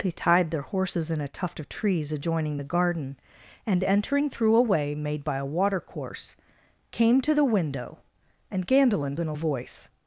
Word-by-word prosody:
They 190 - -1
tied 170 0 +3
their 155 -3 -3
horses 180 -2 -2
in 155 -2 -1
a 145 - -3
tuft 170 +4 -6
of 150 - -9
trees 170 -8 -1
adjoining 155 0 -2
the 145 - -4
garden, 165 -3 -1 0.5
and 185 -3 +2
entering 240 +10 +2
through 225 -4 +2
a 235 - +7
way 155 -11 +1
made 150 -1 -4
by 145 -3 -1
a 140 - -3
watercourse, 185 +6 -3 0.6
came 235 +3 +4
to 305 +3 +2
the 295 - +4
window, 160 - -1 0.5
and 185 -1 -3
Gandalin 205 - +3
in 165 - -1
a 155 - -4
voice. 150 -5 -4
170 Hz, 180 wpm, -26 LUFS, 150-200 Hz, 0.6 s, a